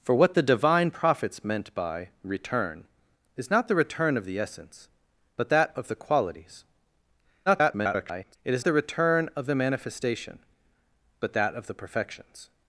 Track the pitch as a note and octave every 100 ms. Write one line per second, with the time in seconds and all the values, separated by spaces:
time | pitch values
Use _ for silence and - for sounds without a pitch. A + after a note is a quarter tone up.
0 | - B2+ F3+ F#3 C3+ A#2 D3+ E3+ E3+ -
1 | E3 D3 A2 - G#2 G#2+ - - F2 E2
2 | F2+ _ F#2+ F#2+ - B2 F#2 D#2 - _
3 | _ _ _ - B2 G#3+ A#3 F3+ D3+ -
4 | D#3+ B2+ F#2+ F#2+ G#2+ - D#2+ - - _
5 | _ _ _ - A#2+ D3+ - - A2 A2
6 | - D3 F#2 D#2 E2+ - _ _ _ _
7 | _ _ _ _ - G3 D3+ G#2 G#2 G2
8 | - F2 - _ - B2+ E3+ D3+ D3 -
9 | E3 E3 D#3+ - C3 C3+ C3 C3+ A#2+ -
10 | B2 A2+ - - _ _ _ _ _ _
11 | _ _ A#2+ A2 G#2 A#2 - G2+ F#2+ A2+
12 | G#2 - - - - _